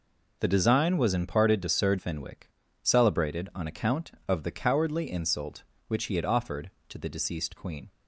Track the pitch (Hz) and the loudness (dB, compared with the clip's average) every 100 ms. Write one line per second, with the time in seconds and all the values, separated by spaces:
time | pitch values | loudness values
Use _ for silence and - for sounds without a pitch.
0 | _ _ _ _ 101 95 95 131 165 180 | _ _ _ _ 2 4 4 4 2 2
1 | 113 92 87 110 110 107 90 - 98 98 | 2 2 2 2 4 4 0 0 2 2
2 | 90 76 69 - - _ _ _ - 123 | -2 -6 -8 -14 -20 _ _ _ 0 4
3 | 117 82 76 80 95 95 80 - 110 147 | 4 4 0 -2 -6 -6 -6 -2 -2 0
4 | - - - 87 85 - 131 143 160 156 | -4 -12 -2 -2 -2 -2 0 2 0 -2
5 | 165 87 82 - 73 - - _ _ 110 | -4 -4 -4 -4 -6 -10 -20 _ _ -4
6 | - 92 78 120 - 73 87 _ _ 80 | 0 -2 2 0 -2 -8 -8 _ _ -8
7 | 80 80 - 82 - - 92 76 64 _ | -8 -6 -6 -6 -8 -8 -8 -8 -12 _